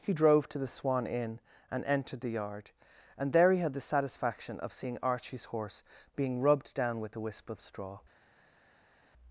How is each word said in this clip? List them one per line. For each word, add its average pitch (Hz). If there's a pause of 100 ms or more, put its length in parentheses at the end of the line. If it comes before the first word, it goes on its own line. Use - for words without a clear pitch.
He 202
drove 151
to -
the 135
Swan 127
inn 113 (300)
and 127
entered 135
the 123
yard, 104 (460)
and 139
there 175
he 185
had 160
the 139
satisfaction 131
of 104
seeing 123
Archie's 123
horse 107 (320)
being 127
rubbed 143
down 120
with 107
a -
wisp 110
of 110
straw. 98 (1300)